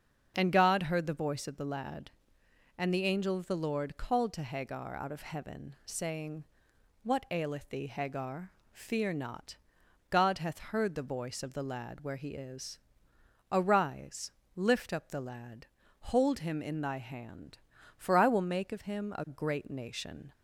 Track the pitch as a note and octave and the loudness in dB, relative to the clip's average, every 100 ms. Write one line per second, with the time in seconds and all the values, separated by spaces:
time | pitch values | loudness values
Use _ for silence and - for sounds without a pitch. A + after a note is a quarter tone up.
0 | _ _ _ - F#3 F#3+ F#3 F#3+ D#3 F3 | _ _ _ 2 6 8 8 6 4 2
1 | E3 D3 D3+ C#3+ - C#3 C#3+ C#3 C3+ - | 0 0 0 -2 -6 -6 -4 -4 -6 -8
2 | - _ _ _ _ _ _ - F3+ F3+ | -12 _ _ _ _ _ _ -2 2 4
3 | F#3+ G3 F#3+ F#3 F3 F3 D#3+ C#3+ C#3+ - | 4 2 2 -2 0 0 2 0 -2 -4
4 | - B3 A#3 E3+ C3+ C3+ C3 C3 B2+ - | 2 2 2 -2 -4 -4 -4 -6 -6 -6
5 | C#3 D3 - D#3 - - C#3+ C#3 - - | -6 -8 -6 -6 -6 -10 -12 -14 -10 -4
6 | E3+ D#3+ D#3 D#3 D3+ _ _ _ _ _ | -4 -4 -6 -8 -12 _ _ _ _ _
7 | A3 C4 - E3+ D3+ D3 - C3+ C#3 C3 | -2 -2 0 -2 -2 -4 -6 -6 -6 -4
8 | C#3 C3+ C3 C#3 F#3 _ _ - - A3+ | -4 -4 -6 -8 -12 _ _ -20 -2 0
9 | G3+ D#3 B2 - - - _ _ _ _ | 2 0 -4 -8 -14 -18 _ _ _ _
10 | _ F#3 F#3+ F#3+ E3 - - A3 G#3+ D3 | _ 6 6 4 -4 -6 -4 0 0 0
11 | C3 C3 B2 - C3+ C3+ C3+ B2 A#2+ A#2 | -4 -4 -4 -6 -6 -4 -4 -4 -6 -8
12 | D3 C3+ C#3+ C#3+ C3 C3 - - _ _ | -6 -6 -6 -8 -8 -10 -10 -12 _ _
13 | _ _ - _ _ F#3+ F#3 G3+ D#3 C3 | _ _ -20 _ _ 2 6 4 4 -4
14 | C3+ - - _ _ - G3+ A#3+ - E3 | -12 -12 -12 _ _ 0 4 4 4 -6
15 | _ D3 B2 B2 A#2+ A#2 - _ _ _ | _ -6 -6 -8 -12 -16 -18 _ _ _
16 | - A#3+ C4+ C4 E3 D#3 C#3+ D#3 C#3+ C3+ | 2 4 4 2 -2 -2 -2 -2 -2 -4
17 | A#2 B2+ A#2 - - - _ - - _ | -6 -10 -10 -14 -16 -20 _ -20 -20 _
18 | - F3+ A#3+ A3 F3+ F3+ G3 G#3 - G#3 | 4 8 8 6 2 0 -2 -8 -6 -4
19 | G#3 - D3+ C3+ D3+ D3 - C3+ A#2+ - | -4 -6 -8 -2 0 0 -4 -8 -8 -8
20 | - - C#3 _ | -8 -10 -14 _